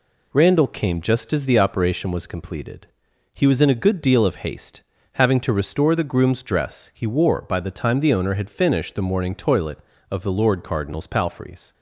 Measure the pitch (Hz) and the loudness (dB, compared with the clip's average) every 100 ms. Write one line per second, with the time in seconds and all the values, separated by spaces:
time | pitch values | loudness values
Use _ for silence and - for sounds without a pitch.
0 | _ _ _ 135 175 170 135 - 101 85 | _ _ _ 2 4 4 0 0 -2 -2
1 | 87 113 - 147 131 117 98 - 90 90 | 0 -2 0 -4 2 2 4 2 0 0
2 | 95 87 - 85 - 78 - - - _ | -4 -6 -6 -12 -8 -10 -10 -14 -20 _
3 | _ _ _ - 139 131 143 120 196 190 | _ _ _ 0 2 4 2 4 2 2
4 | 135 123 98 - 80 - - - _ _ | 2 4 2 0 -8 -8 -14 -18 _ _
5 | _ - 127 131 127 101 98 - 151 165 | _ 0 2 2 0 -2 -2 0 0 0
6 | 147 127 131 127 - 90 69 - - _ | 0 2 2 0 -2 -2 -2 -8 -18 _
7 | 113 127 165 85 - 92 92 - 117 131 | -4 0 2 0 -2 -4 -4 -4 -2 0
8 | 151 101 95 98 101 - 180 90 - - | 2 2 0 -2 -4 0 0 2 -2 -4
9 | 92 95 90 92 - 120 78 71 _ _ | -2 -2 -2 -4 0 0 0 -8 _ _
10 | _ 98 98 92 110 92 - 80 73 80 | _ -6 -2 0 2 0 -2 -4 -4 -8
11 | - 113 87 - - 87 - _ | -4 -2 -2 -6 -16 -16 -20 _